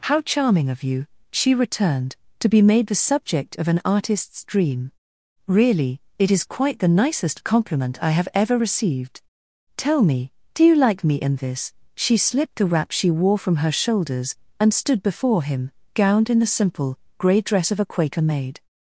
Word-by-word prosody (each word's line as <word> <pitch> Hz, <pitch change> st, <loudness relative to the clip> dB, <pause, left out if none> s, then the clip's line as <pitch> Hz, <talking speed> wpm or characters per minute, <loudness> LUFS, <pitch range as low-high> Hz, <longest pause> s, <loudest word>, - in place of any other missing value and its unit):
"How 300 Hz, +3 st, +2 dB
charming 250 Hz, -, +1 dB
of 130 Hz, 0 st, -6 dB
you!" 130 Hz, 0 st, -4 dB, 0.2 s
she 260 Hz, -, +2 dB
returned. 180 Hz, -, -1 dB, 0.2 s
"To 225 Hz, -, +2 dB
be 215 Hz, 0 st, +6 dB
made 215 Hz, +2 st, +5 dB
the 205 Hz, -3 st, +1 dB
subject 270 Hz, -, -1 dB
of 165 Hz, -, -3 dB
an 170 Hz, 0 st, +2 dB
artist's 205 Hz, 0 st, -2 dB
dream 135 Hz, -10 st, -2 dB, 0.5 s
really 185 Hz, -, +2 dB, 0.2 s
it 195 Hz, -1 st, +2 dB
is 190 Hz, -3 st, +3 dB
quite 275 Hz, +1 st, -3 dB
the 175 Hz, -3 st, +3 dB
nicest 200 Hz, -, 0 dB
compliment 155 Hz, -, -1 dB
I 165 Hz, -, 0 dB
have 175 Hz, +3 st, 0 dB
ever 215 Hz, +5 st, +2 dB
received. 190 Hz, -, -2 dB, 0.5 s
Tell 300 Hz, +1 st, 0 dB
me, 130 Hz, -, +1 dB, 0.2 s
do 325 Hz, -, +3 dB
you 330 Hz, -1 st, +8 dB
like 220 Hz, -9 st, +2 dB
me 150 Hz, -3 st, +2 dB
in 140 Hz, 0 st, -2 dB
this?" 130 Hz, -1 st, -6 dB, 0.2 s
she 240 Hz, -, +2 dB
slipped 255 Hz, +6 st, 0 dB
the 205 Hz, -, +3 dB
wrap 165 Hz, -4 st, -1 dB
she 180 Hz, -, +2 dB
wore 185 Hz, +5 st, +2 dB
from 180 Hz, -4 st, -1 dB
her 155 Hz, +1 st, -1 dB
shoulders, 150 Hz, -, -1 dB, 0.2 s
and 215 Hz, 0 st, +4 dB
stood 250 Hz, -6 st, 0 dB
before 210 Hz, -, 0 dB
him, 135 Hz, -2 st, -5 dB, 0.2 s
gowned 210 Hz, +2 st, +3 dB
in 235 Hz, -1 st, +3 dB
the 230 Hz, -, +2 dB
simple, 165 Hz, -11 st, -1 dB, 0.2 s
gray 185 Hz, +3 st, +3 dB
dress 195 Hz, -2 st, 0 dB
of 210 Hz, -, -2 dB
a -, -, 0 dB
Quaker 165 Hz, -4 st, -3 dB
Maid. 140 Hz, -4 st, -3 dB
190 Hz, 180 wpm, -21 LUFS, 145-220 Hz, 0.5 s, you